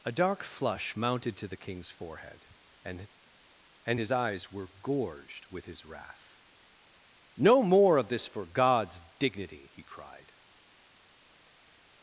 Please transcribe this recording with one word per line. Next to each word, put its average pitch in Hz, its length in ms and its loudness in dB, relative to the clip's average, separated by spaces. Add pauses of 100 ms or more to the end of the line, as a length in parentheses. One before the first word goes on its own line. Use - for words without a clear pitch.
A 123 80 -4
dark 180 300 0
flush - 540 -4
mounted 120 420 -2
to 107 100 -8
the 92 140 -10
King's 90 300 -10
forehead, - 560 -14 (360)
and 92 240 -10 (800)
and 117 140 0
his 110 140 -2
eyes 117 380 -2
were 95 220 -10
gorged 98 800 -6
with 90 160 -12
his 87 180 -14
wrath. - 560 -18 (960)
"No 233 260 8
more 185 360 8
of 113 100 2
this, 117 180 -2
for 101 200 -8
God's 117 560 2 (160)
dignity!" 92 560 -4
he - 100 -18
cried. 69 520 -18 (1700)